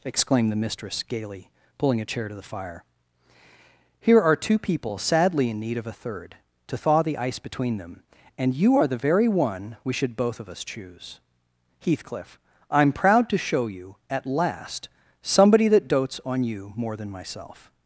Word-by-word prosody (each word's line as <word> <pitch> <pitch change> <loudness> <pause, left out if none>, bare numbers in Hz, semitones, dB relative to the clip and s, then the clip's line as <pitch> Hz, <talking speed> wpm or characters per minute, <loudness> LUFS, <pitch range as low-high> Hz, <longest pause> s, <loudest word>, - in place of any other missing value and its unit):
exclaimed 115 -5 +2
the 105 0 -2
mistress, 110 -2 -5
gaily, 105 -6 -9 0.3
pulling 130 -6 +1
a - - -7
chair 115 0 -5
to 105 - -11
the 100 - -13
fire. 90 -3 -11 1.2
"Here 230 0 +7
are 160 -4 +5
two 220 +7 +1
people 150 - -4
sadly 160 - +2
in 110 -2 -6
need 115 +2 -5
of 115 -1 -7
a 115 - -8
third - - -11 0.3
to - - -6
thaw 155 +1 +3
the 155 -2 -4
ice 125 +1 -4
between 125 -4 -5
them; 85 -3 -15 0.3
and 130 0 0
you 225 - +5
are 155 - +4
the 130 -2 -4
very 165 - +3
one 115 - -1
we 130 - -3
should 130 -2 -3
both 120 -1 -3
of 115 - -13
us - - -9
choose. 90 - -13 0.6
Heathcliff, - - -4 0.3
I'm 145 -1 +5
proud 215 - +5
to 200 - +1
show 125 -9 -1
you, 95 -1 -13
at 135 -1 -5
last, 165 +6 -3 0.3
somebody 215 - +7
that 210 -1 +5
dotes 135 -2 0
on 130 0 -2
you 100 -4 -7
more 115 -2 -5
than 105 -1 -10
myself. 95 -2 -13
125 Hz, 180 wpm, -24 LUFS, 105-155 Hz, 1.2 s, Here